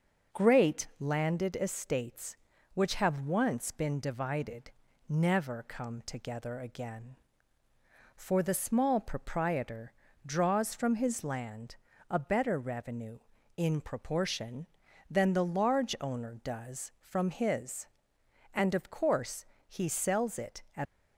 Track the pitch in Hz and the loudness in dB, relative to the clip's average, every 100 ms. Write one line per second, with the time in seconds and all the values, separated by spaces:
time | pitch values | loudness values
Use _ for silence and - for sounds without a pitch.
0 | _ _ _ - 208 262 156 156 - - | _ _ _ 4 8 8 6 2 -10 -6
1 | 143 151 156 170 190 180 190 - - 135 | -2 2 2 0 -2 -2 -4 -4 -2 -2
2 | 120 - - - _ _ _ - 190 - | -2 -10 -14 -14 _ _ _ -2 0 2
3 | 190 143 139 185 254 170 - - 151 143 | 2 2 0 2 2 0 -4 -4 -2 0
4 | 139 120 131 147 147 117 - - _ _ | -4 -4 -2 -2 -4 -10 -16 -20 _ _
5 | - 151 170 190 135 117 - - 120 117 | -2 2 4 4 0 -8 -8 -8 -8 -8
6 | - 123 - 120 120 123 123 - 120 110 | -8 -8 -6 -6 -6 -6 -8 -8 -8 -8
7 | 120 131 _ _ _ _ _ _ _ - | -14 -18 _ _ _ _ _ _ _ -20
8 | - - - 185 185 185 - 226 269 240 | -20 -20 0 2 2 -2 2 2 4 2
9 | - - - 170 165 156 117 113 117 _ | 0 -6 -4 -2 0 0 -2 -8 -12 _
10 | - _ 139 151 175 202 214 - 233 220 | -20 _ -6 2 4 4 0 0 0 2
11 | 254 233 147 131 117 107 117 - _ - | 2 0 -2 -4 -4 -10 -12 -16 _ -20
12 | - 170 139 208 262 160 127 120 123 120 | -4 -4 2 2 2 0 -2 -6 -6 -8
13 | 110 117 _ _ _ - 165 151 - 123 | -8 -12 _ _ _ -2 2 0 -2 -10
14 | - 160 185 - 113 123 170 _ _ - | -2 -2 0 -4 -6 -10 -12 _ _ -20
15 | - 175 190 185 175 175 220 269 240 - | -2 4 4 4 2 2 4 4 0 -4
16 | 139 123 117 120 - 113 117 131 - _ | -4 -4 -6 -8 -6 -6 -8 -10 -12 _
17 | - 190 180 - 226 127 127 - - _ | -4 0 0 0 0 0 -2 -12 -12 _
18 | _ _ _ _ - - 196 180 - - | _ _ _ _ -8 0 2 2 -2 0
19 | 320 156 120 - - _ _ - 175 - | 2 4 0 -10 -14 _ _ -4 -2 0
20 | - 202 233 - 117 - - - 143 _ | 2 2 0 -4 -10 -12 -14 -8 -8 _
21 | _ | _